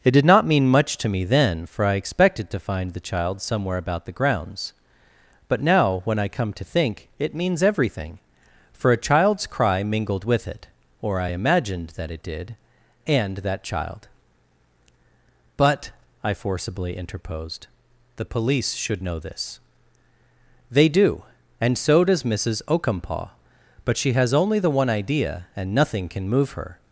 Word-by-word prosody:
It 130 - +6
did 140 +2 +6
not 195 +5 +8
mean 145 -4 +5
much 145 +3 +4
to 115 - -2
me 95 -2 -2
then, 90 - +2
for 105 - -2
I 100 0 +2
expected 110 - +2
to 100 - -6
find 90 +1 -5
the 90 - -8
child 90 +2 -4
somewhere 100 -5 -3
about 85 -1 -6
the - - -10
grounds; - - -2 0.7
but - - 0
now, 95 -1 +4
when 110 -1 0
I 105 -1 0
come 110 0 -4
to - - -11
think, 150 -12 -1
it 150 +1 -3
means 175 +1 -2
everything, 130 - 0 0.6
for 125 - +3
a 120 -1 +2
child's 190 - +4
cry 95 +1 +1
mingled 105 -2 -3
with 120 -1 0
it - - -12 0.3
(or 100 -3 -2
I 90 -1 -3
imagined 90 - 0
that 80 +1 -7
it 80 -1 -12
did) 85 +8 -9 0.5
and 110 -11 +1
that 95 0 -4
child" - - -7 1.5
"But," 140 0 +3 0.3
I - - 0
forcibly 90 -1 -6
interposed, 80 -3 -10 0.5
"the 110 - -5
police 120 +2 -1
should 105 -4 -3
know 85 -3 -5
this." - - -8 1.1
"They 145 +5 +7
do; 195 +6 +3 0.4
and 120 +2 +2
so 155 +6 +5
does 180 -7 +2
Missus 110 -1 -1
Ocumpaugh; 110 - -2 0.5
but - - 0
she 135 - +1
has 125 0 +2
only 200 +9 +3
the 175 -4 +2
one 135 -3 +2
idea, 105 -4 -2
and 95 +1 -6
nothing 110 - +1
can 95 +3 -7
move 135 +3 +2
her." - - -11
110 Hz, 165 wpm, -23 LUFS, 95-140 Hz, 1.5 s, not